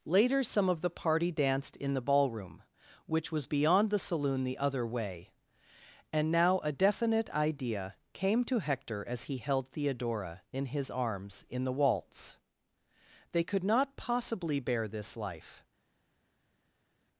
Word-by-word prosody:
Later 245 - +5
some 205 -6 +1
of 180 -3 +1
the 180 - +1
party 165 0 +1
danced 135 -3 0
in 140 0 -2
the 135 - 0
ballroom, 120 - +1 0.4
which 160 0 -1
was 155 -4 -1
beyond 170 - +4
the 205 - +3
saloon 140 -7 0
the 130 0 -2
other 135 -3 0
way, 100 -6 -5 0.8
and 155 0 +1
now 175 +3 +5
a 150 - -1
definite 225 +7 +2
idea 125 -11 -1 0.2
came 215 +6 +2
to 250 -2 +1
Hector 135 - -3
as 120 0 -5
he 135 -2 -4
held 135 +1 -1
Theodora 120 - -3
in 135 +1 -2
his 140 +1 -3
arms 100 -6 -4
in 125 +1 -2
the 130 - -1
waltz. 140 -3 0 0.9
They 170 -1 +2
could 195 +1 -1
not 260 +7 +2
possibly 225 -10 -1
bear 120 -4 -1
this 105 +2 -7
life. 100 -7 -8
140 Hz, 145 wpm, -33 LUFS, 120-175 Hz, 0.9 s, Later